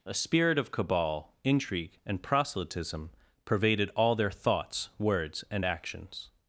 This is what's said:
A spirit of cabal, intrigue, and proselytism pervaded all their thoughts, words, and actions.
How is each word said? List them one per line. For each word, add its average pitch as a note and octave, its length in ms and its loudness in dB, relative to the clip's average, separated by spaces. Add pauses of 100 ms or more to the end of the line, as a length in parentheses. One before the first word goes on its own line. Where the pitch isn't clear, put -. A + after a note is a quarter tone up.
A - 80 -8
spirit E3 440 2
of B2+ 140 -2
cabal, E2 720 0
intrigue, C3 600 0
and F#2+ 180 -4
proselytism E2+ 880 -2 (340)
pervaded G#2 500 2
all A#2 200 4
their G#2+ 160 0
thoughts, - 680 -2
words, F#2 540 -2
and G2 140 -2
actions. E2+ 680 -6 (180)